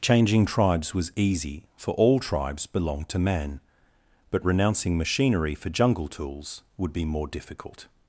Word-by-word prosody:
Changing 110 Hz, -4 st, +5 dB
tribes 90 Hz, -6 st, +1 dB
was 85 Hz, -3 st, -2 dB
easy, 90 Hz, -8 st, -1 dB
for -, -, -4 dB
all 125 Hz, +4 st, +6 dB
tribes 75 Hz, -, -4 dB
belonged 80 Hz, -4 st, -4 dB
to 90 Hz, -, -2 dB
Man, 80 Hz, -7 st, -2 dB, 0.7 s
but -, -, -1 dB
renouncing 90 Hz, -1 st, +2 dB
machinery 85 Hz, -, +1 dB
for 75 Hz, -, -8 dB
jungle 90 Hz, -3 st, +2 dB
tools 70 Hz, 0 st, -10 dB
would -, -, -4 dB
be 85 Hz, -, -4 dB
more 75 Hz, -1 st, -4 dB
difficult. -, -, -13 dB
85 Hz, 150 wpm, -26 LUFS, 75-105 Hz, 0.7 s, all